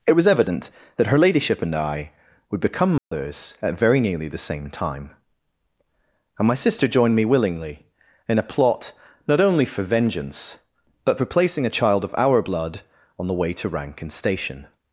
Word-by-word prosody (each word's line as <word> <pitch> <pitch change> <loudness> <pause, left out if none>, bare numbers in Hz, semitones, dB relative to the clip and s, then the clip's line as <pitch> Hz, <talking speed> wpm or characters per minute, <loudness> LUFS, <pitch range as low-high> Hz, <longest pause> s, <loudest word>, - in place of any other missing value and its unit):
It - - +7
was 170 +3 +4
evident 95 - +2 0.3
that - - +2
her 140 - +4
ladyship 170 -4 +4
and 80 -2 -3
I 75 0 -4 0.4
would - - -4
become 180 -2 +1
mothers 75 - -1
at - - -3
very 120 +4 +4
nearly 85 -10 -2
the - - -8
same 70 -1 0
time; 70 -1 -7 1.3
and 105 - +2
my 120 - +3
sister 225 - +3
joined 120 -3 +3
me 110 - +3
willingly 85 - -1 0.4
in - - +2
a - - -2
plot - - +1 0.3
not 145 +3 +3
only 180 -9 +4
for 100 - -5
vengeance, 100 -9 -1 0.4
but - - +1
for 130 - +1
placing 175 -4 +1
a 115 - +1
child 100 0 +2
of - - -10
our 135 -1 +4
blood 80 -3 -6 0.4
on 90 - -6
the 95 - -2
way 90 -1 -2
to - - -3
rank 70 +1 -8
and 80 -2 -6
station. 70 -1 -1
100 Hz, 180 wpm, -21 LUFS, -, 1.3 s, It